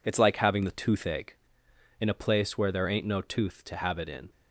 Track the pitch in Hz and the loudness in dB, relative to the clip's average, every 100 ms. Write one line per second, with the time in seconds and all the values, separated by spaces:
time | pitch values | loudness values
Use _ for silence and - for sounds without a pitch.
0 | 107 104 107 - 104 101 95 - - 104 | -2 4 4 6 2 4 -2 -2 0 0
1 | - 73 - _ _ _ _ _ _ _ | 0 -6 -8 _ _ _ _ _ _ _
2 | 107 - - 107 101 - 101 92 92 101 | -2 -2 0 0 0 -2 -2 0 -2 -2
3 | 104 98 - - 98 - - 90 90 85 | -2 -4 -2 -2 -2 -4 -14 -6 -4 -4
4 | 78 67 - _ _ | -8 -10 -14 _ _